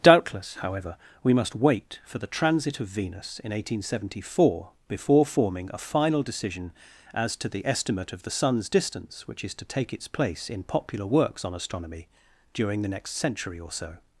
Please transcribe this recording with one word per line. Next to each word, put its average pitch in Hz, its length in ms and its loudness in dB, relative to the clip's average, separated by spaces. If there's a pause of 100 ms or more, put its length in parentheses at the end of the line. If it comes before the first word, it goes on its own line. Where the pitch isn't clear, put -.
Doubtless, 165 580 6
however, 92 340 -4 (260)
we 131 100 6
must 123 240 4
wait 117 480 0
for - 140 -12
the 104 80 -6
transit 160 540 0
of 110 80 -4
Venus 95 560 -6
in 107 80 -6
eighteen 107 320 -4
seventy 104 540 -6
four 95 320 4 (180)
before 143 400 6
forming 95 440 0
a - 60 -10
final 151 460 2
decision 90 480 -6 (420)
as 113 220 -2
to - 120 -6
the 101 200 -4
estimate 110 440 -2
of - 120 -12
the - 80 -8
sun's 123 360 0
distance - 600 -2
which - 180 -10
is 98 80 -8
to - 120 -12
take - 280 -4
its - 140 -10
place - 420 -4
in 92 140 -6
popular 104 420 -4
works 127 400 2
on 90 80 -4
astronomy 85 540 -8 (440)
during 104 300 0
the 104 80 -2
next 98 220 -6
century 101 480 -4
or 82 120 -12
so. 82 300 -10 (180)